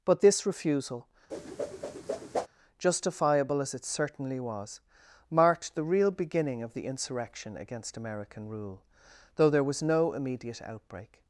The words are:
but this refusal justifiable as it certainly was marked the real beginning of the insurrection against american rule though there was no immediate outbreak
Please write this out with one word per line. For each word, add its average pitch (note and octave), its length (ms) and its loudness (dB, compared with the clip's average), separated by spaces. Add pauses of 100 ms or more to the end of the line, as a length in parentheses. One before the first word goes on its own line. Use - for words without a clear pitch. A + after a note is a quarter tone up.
but F3+ 180 4
this G3+ 260 8
refusal C3 600 -2 (1700)
justifiable D3 800 2
as C3+ 140 -4
it C3 100 -10
certainly C3+ 560 -4
was G#2+ 400 -8 (500)
marked E3 440 4
the D#3 100 -2
real G3 280 2
beginning D#3 500 -2
of A#2 120 -10
the G2 120 -8
insurrection A#2+ 720 -8
against - 400 -10
american G#2+ 500 -8
rule G#2 360 -10 (540)
though D#3 140 6
there D3 120 4
was C#3 180 0
no D#3+ 320 2
immediate B2+ 480 -6
outbreak - 580 -14 (100)